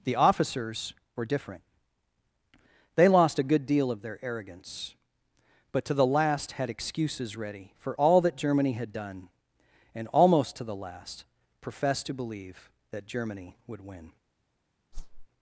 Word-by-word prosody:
The 125 Hz, -2 st, -2 dB
officers 125 Hz, -, +2 dB, 0.2 s
were 120 Hz, -, -5 dB
different. 110 Hz, -8 st, -5 dB, 1.3 s
They 170 Hz, +2 st, +9 dB
lost 175 Hz, -6 st, +6 dB
a 145 Hz, -, +2 dB
good 145 Hz, 0 st, +1 dB
deal 145 Hz, -3 st, +2 dB
of 110 Hz, -4 st, -7 dB
their 110 Hz, -2 st, -11 dB
arrogance, 95 Hz, -, -9 dB, 0.8 s
but 135 Hz, -, -2 dB
to 150 Hz, -, -2 dB
the 140 Hz, -2 st, +5 dB
last 145 Hz, +2 st, +1 dB
had 130 Hz, -3 st, -5 dB
excuses 125 Hz, -1 st, -5 dB
ready 105 Hz, -3 st, -11 dB
for 130 Hz, -, -7 dB
all 160 Hz, +6 st, +6 dB
that 175 Hz, -5 st, 0 dB
Germany 140 Hz, -1 st, +1 dB
had 110 Hz, -2 st, -8 dB
done, 95 Hz, -4 st, -11 dB, 0.7 s
and 115 Hz, 0 st, -8 dB
almost 160 Hz, -, +5 dB
to 125 Hz, -, -8 dB
the 110 Hz, -3 st, -8 dB
last 90 Hz, -2 st, -13 dB, 0.4 s
professed 140 Hz, -2 st, -3 dB
to 145 Hz, -, -6 dB
believe 110 Hz, -8 st, -11 dB, 0.2 s
that 100 Hz, 0 st, -11 dB
Germany 105 Hz, -6 st, -8 dB
would 110 Hz, -5 st, -14 dB
win. 90 Hz, -5 st, -17 dB
120 Hz, 145 wpm, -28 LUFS, 100-145 Hz, 1.3 s, They